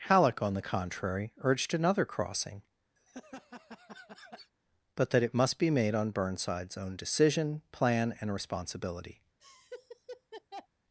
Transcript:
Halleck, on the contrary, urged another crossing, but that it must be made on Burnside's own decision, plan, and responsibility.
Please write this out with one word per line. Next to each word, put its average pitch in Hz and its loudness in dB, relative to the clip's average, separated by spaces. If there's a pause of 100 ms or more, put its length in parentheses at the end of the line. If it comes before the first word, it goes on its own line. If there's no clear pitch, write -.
Halleck, 175 6
on 101 0
the 98 -2
contrary, 95 -2 (100)
urged 131 2
another 165 2
crossing, 101 -6 (2250)
but - 0
that 120 6
it 117 -4
must 127 2
be 170 2
made 117 4
on 107 0
Burnside's 92 -4
own 95 -8
decision, 151 0 (100)
plan, 117 2
and 107 -2
responsibility. 90 -8 (1700)